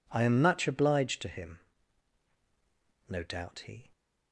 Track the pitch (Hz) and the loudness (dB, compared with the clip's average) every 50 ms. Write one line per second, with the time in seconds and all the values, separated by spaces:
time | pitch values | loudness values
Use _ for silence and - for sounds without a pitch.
0 | _ _ - 117 117 120 120 123 147 180 175 - - 156 135 - 143 147 147 143 | _ _ 0 2 2 4 4 6 4 4 2 2 -2 -4 0 2 2 4 4 2
1 | 135 120 - - - 95 - - 87 85 82 - _ _ _ _ _ _ _ _ | 0 0 -4 -8 -8 -10 -10 -10 -12 -12 -14 -20 _ _ _ _ _ _ _ _
2 | _ _ _ _ _ _ _ _ _ _ _ _ _ _ _ _ _ _ _ _ | _ _ _ _ _ _ _ _ _ _ _ _ _ _ _ _ _ _ _ _
3 | _ - 92 87 82 - - 87 87 85 _ - - - 107 113 - _ _ _ | _ -8 -8 -8 -6 -6 -8 -10 -10 -10 _ -16 -16 -16 -18 -18 -20 _ _ _
4 | _ _ _ _ _ _ | _ _ _ _ _ _